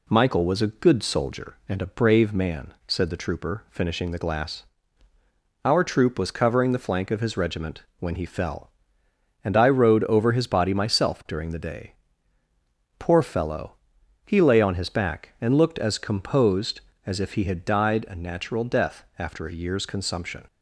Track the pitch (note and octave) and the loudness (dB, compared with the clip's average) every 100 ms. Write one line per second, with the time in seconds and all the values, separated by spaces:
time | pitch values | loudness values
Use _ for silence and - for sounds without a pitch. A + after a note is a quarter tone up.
0 | _ A2 B2+ - F2 F#2+ G#2+ - F3+ A#2+ | _ 2 2 2 0 0 -2 2 4 4
1 | - E2 C#2 - - _ - F#2+ F2+ - | 0 -4 -4 -10 -16 _ -8 -6 -6 0
2 | A2+ A2 G#2+ G#2 F#2 D#2 - _ - - | 4 6 4 0 -2 -6 -12 _ -8 -2
3 | F2 E2+ - E2 E2 E2+ _ - F2 E2 | -2 -2 -6 -4 -6 -8 _ -4 -4 -2
4 | F2 E2+ E2+ D#2 D2+ - _ _ _ _ | -6 -4 -4 -4 -6 -10 _ _ _ _
5 | _ _ _ _ _ _ C3 D#3+ F3 - | _ _ _ _ _ _ 0 0 2 2
6 | B2+ - F#2 - A#2+ B2 B2+ B2 - F#2 | 2 2 -6 0 2 2 0 -2 -2 -4
7 | F#2+ G#2+ A2+ G2 E2+ D#2+ D#2+ - _ _ | -2 -4 -4 -2 -2 -4 -8 -10 _ _
8 | F2 E2 E2+ - E2+ D2 - _ _ _ | -6 -6 -6 -4 -6 -6 -14 _ _ _
9 | _ _ _ _ A2 G#2 B2+ C3 A2+ A2 | _ _ _ _ 0 4 4 6 6 6
10 | - A2 A#2 A#2+ A#2 F#2 F2+ G2 G#2+ - | 4 4 4 0 0 0 2 0 0 0
11 | A2 - - E2 E2 E2 E2 - - _ | 0 -4 -8 -6 -6 -6 -8 -10 -16 _
12 | _ _ _ _ _ _ _ _ _ _ | _ _ _ _ _ _ _ _ _ _
13 | - E3+ - F#2 D#2 D2+ - _ _ _ | 2 2 2 -4 -4 -6 -10 _ _ _
14 | _ _ _ G#3 D#3 A2+ G2+ F2+ F2 A2+ | _ _ _ 4 6 6 4 0 -4 -2
15 | F#2 D2 - _ A#2 C#3+ D#3+ - A2 - | -2 -4 -16 _ 0 4 2 0 -4 -4
16 | - G2+ - C#3+ A2+ F#2 A2+ - _ _ | -4 -6 0 2 4 2 -4 -10 _ _
17 | - F#2+ F#2+ - G2 F2 F2+ G#2 G#2+ A2 | -8 -6 -4 -2 -2 -4 -2 0 2 0
18 | - F#2 E2+ F2 - A2+ A#2+ B2+ E2 - | -4 -10 -8 -8 -6 -6 -2 0 -2 -6
19 | _ - E2+ - D#2+ E2 F2 F#2+ - G2+ | _ -10 -10 -8 -10 -6 -4 -4 -4 -6
20 | - F2 E2+ B1 - _ | -6 -8 -8 -14 -18 _